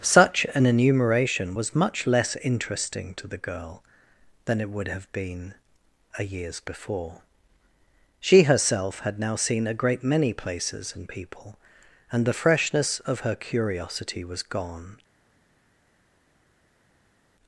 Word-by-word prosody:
Such - - +7
an 135 -2 +5
enumeration 120 -5 +3
was 115 +3 -4
much 155 - +1
less 120 -2 +2
interesting 125 -6 -4
to - - -12
the - - -10
girl - - -10 0.6
than 115 -2 0
it 105 - -6
would 100 -2 -6
have 95 +1 -9
been 90 0 -8 0.6
a - - -3
years 90 -4 -9
before: 85 0 -9 1.0
she 190 0 +9
herself 100 - +2
had 105 0 -5
now 110 0 -2
seen 115 0 0
a 110 - -2
great 125 +2 0
many 140 -1 +2
places 90 -4 -6
and - - -14
people - - -15 0.5
and 120 -1 +1
the 125 - +2
freshness 155 -3 +2
of 130 -3 -4
her 110 -3 -2
curiosity 95 -6 -5
was 90 +1 -6
gone. 90 0 -9
110 Hz, 125 wpm, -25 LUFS, 95-125 Hz, 1.0 s, she